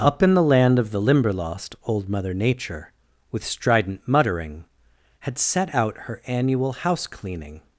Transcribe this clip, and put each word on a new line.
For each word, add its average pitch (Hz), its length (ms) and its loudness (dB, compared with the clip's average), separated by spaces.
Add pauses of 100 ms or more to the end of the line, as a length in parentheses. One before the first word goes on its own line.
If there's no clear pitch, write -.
Up 143 220 4
in 190 100 6
the 185 80 6
land 127 380 6
of 110 100 -2
the 104 100 -2
Limberlost, 98 840 0
old 101 260 -4
Mother 95 240 -4
Nature, 95 560 -4 (420)
with - 140 -6
strident 101 640 0
muttering, 85 560 0 (560)
had 123 180 -8
set - 380 -2
out 110 320 -2
her 113 180 -10
annual 131 460 0
house 175 340 -4
cleaning. 78 540 -10 (200)